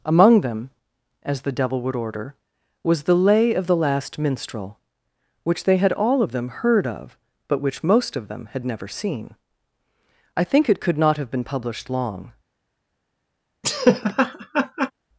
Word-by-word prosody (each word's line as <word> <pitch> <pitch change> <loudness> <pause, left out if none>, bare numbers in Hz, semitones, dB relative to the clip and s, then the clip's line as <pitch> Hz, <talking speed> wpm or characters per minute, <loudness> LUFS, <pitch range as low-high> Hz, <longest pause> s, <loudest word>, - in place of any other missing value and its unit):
Among 190 +8 +8
them, 120 -1 -6 0.5
as 140 -2 -4
the 140 - -2
Devil 130 -1 -2
would 130 0 -3
order, 115 +3 -6 0.5
was 165 -3 +1
the 175 +4 +4
"Lay 210 +6 +5
of 185 -3 -2
the 180 - +4
Last 140 -4 -1
Minstrel," 120 -9 -5 0.6
which 170 +1 -2
they 190 -1 +5
had 195 0 +3
all 240 +4 +2
of 215 - 0
them 125 -1 -4
heard 225 - +1
of, 115 - -9 0.3
but 140 -2 0
which 140 +1 -3
most 210 +6 +3
of 115 -7 -6
them 110 +2 -10
had 130 -2 -6
never 120 -4 -6
seen. - - -6 1.0
I 175 - +2
think 275 - +3
it 200 - +3
could 170 -4 0
not 155 -1 +4
have 140 -5 -6
been 125 -1 -2
published 120 -3 -6
long. 125 -7 -5
145 Hz, 155 wpm, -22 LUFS, 125-185 Hz, 1.0 s, Among